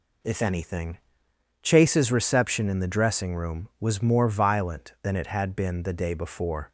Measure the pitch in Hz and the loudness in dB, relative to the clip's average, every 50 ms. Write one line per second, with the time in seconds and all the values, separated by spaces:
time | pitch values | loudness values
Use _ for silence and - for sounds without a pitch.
0 | _ _ _ _ _ 110 110 - 117 101 92 87 80 - 95 87 82 82 82 - | _ _ _ _ _ -6 -2 -2 0 0 0 -2 -4 -4 -6 -6 -6 -6 -10 -12
1 | _ _ _ _ _ _ _ _ _ _ _ _ _ - 165 160 165 156 - 160 | _ _ _ _ _ _ _ _ _ _ _ _ _ 4 6 6 6 6 4 2
2 | 135 113 123 120 - - - 127 117 - - - 107 101 95 95 92 90 90 104 | 2 4 2 0 0 2 2 2 2 2 -2 -2 -2 -2 0 0 -2 0 2 2
3 | 110 113 - - 101 90 87 85 85 82 80 82 98 - _ _ 107 113 107 98 | 2 2 0 -2 -4 -4 -4 -4 -4 -4 -6 -8 -10 -12 _ _ -2 -2 -2 0
4 | 120 117 117 120 120 113 104 104 104 101 104 104 95 87 82 85 _ - _ _ | 2 2 4 4 4 2 2 2 2 2 2 0 -2 -4 -6 -10 _ -18 _ _
5 | - 101 98 92 - - 104 104 98 95 95 - 98 90 87 87 85 95 90 85 | -4 -2 -2 -2 -4 -4 -4 -4 -4 -4 -4 -4 -4 -4 -4 -4 -4 -6 -4 -4
6 | 90 85 85 78 82 - - - 90 85 80 76 73 - | -4 -4 -4 -4 -6 -10 -6 -6 -4 -4 -4 -6 -6 -10